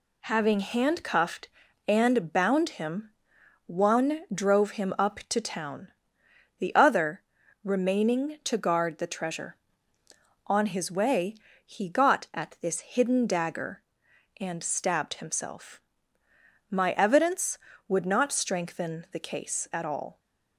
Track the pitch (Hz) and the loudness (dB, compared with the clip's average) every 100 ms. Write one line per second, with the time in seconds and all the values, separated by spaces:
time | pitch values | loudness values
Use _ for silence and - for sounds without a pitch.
0 | _ _ - 220 220 202 196 240 269 339 | _ _ -2 2 4 2 0 0 0 0
1 | - 170 170 - - _ _ _ - 208 | 0 0 0 -4 -18 _ _ _ 0 4
2 | 240 247 160 185 185 294 330 - 156 175 | 4 2 2 0 4 2 0 -4 -6 -6
3 | 220 _ _ _ - _ - 175 202 233 | -10 _ _ _ -20 _ -10 0 4 4
4 | 269 311 339 180 196 202 208 - 190 - | 2 -2 -6 -2 2 4 2 -2 -4 0
5 | 202 - - 233 226 - 147 135 190 _ | -2 -2 -6 -4 -4 -8 -8 -12 -16 _
6 | _ _ _ _ _ _ 180 - 285 226 | _ _ _ _ _ _ 0 6 6 6
7 | 156 170 _ _ _ _ 175 196 185 196 | 0 -4 _ _ _ _ -4 0 0 2
8 | 220 247 294 302 - 220 180 170 170 156 | 2 2 -2 -8 -4 -2 0 0 0 -4
9 | 170 - 165 - - - _ _ _ _ | -8 -6 -8 -8 -12 -16 _ _ _ _
10 | _ _ _ _ - 202 208 180 175 185 | _ _ _ _ 0 2 2 -2 -4 0
11 | 226 233 180 220 - - _ - 185 208 | 2 2 -2 -8 -20 -20 _ -8 -4 2
12 | 269 202 - - 151 - 175 - - - | 4 2 -2 -10 -10 -6 -6 -6 -4 0
13 | 247 254 233 175 165 - - 196 _ _ | 2 2 2 0 0 -4 -10 -12 _ _
14 | _ _ _ _ 185 170 - - 185 165 | _ _ _ _ -8 -6 -6 -2 0 0
15 | 143 - 160 - - - - - _ _ | -2 -8 -8 -6 -8 -12 -18 -20 _ _
16 | _ _ _ _ _ _ _ 190 185 - | _ _ _ _ _ _ _ 0 0 4
17 | 208 285 339 370 - - - - _ 190 | 6 6 4 -2 -6 -8 -16 -20 _ -2
18 | 180 202 285 - - 180 175 - 170 160 | 2 0 0 -2 -4 -4 -6 -6 -6 -8
19 | - 165 - 151 - - - 165 165 143 | -10 -12 -8 -10 -8 -8 -6 -6 -4 -6
20 | - - _ _ _ | -8 -16 _ _ _